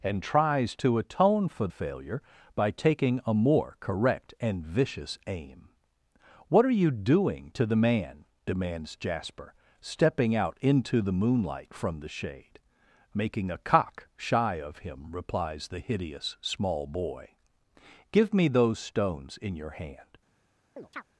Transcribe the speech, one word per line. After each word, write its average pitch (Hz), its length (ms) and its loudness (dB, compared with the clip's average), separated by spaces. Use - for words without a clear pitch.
and 98 200 -2
tries 147 520 2
to 120 220 2
atone 196 500 4
for 107 200 -2
failure 71 540 -6
by 107 160 2
taking 131 540 2
a 113 80 2
more 107 460 2
correct 101 600 -2
and 95 260 -4
vicious 82 520 -4
aim. 78 420 -12
"What 214 180 6
are 254 120 4
you 170 140 4
doing 107 600 2
to 123 140 0
the 110 100 0
man?" 110 500 2
demands 87 500 -4
Jasper, - 580 -8
stepping 123 560 0
out 95 260 -2
into 131 400 2
the 98 100 -2
moonlight 92 640 -2
from 85 260 -6
the 76 80 -12
shade. - 520 -12
"Making 104 360 -4
a 85 80 -6
cock - 580 0
shy 113 400 0
of 76 240 -10
him," 78 320 -12
replies 85 580 -6
the 87 120 -8
hideous 85 640 -6
small 82 440 -4
boy. 73 460 -6
"Give 214 220 4
me 175 140 4
those 120 320 4
stones 82 580 -4
in 98 180 -6
your 76 160 -10
hand." - 460 -16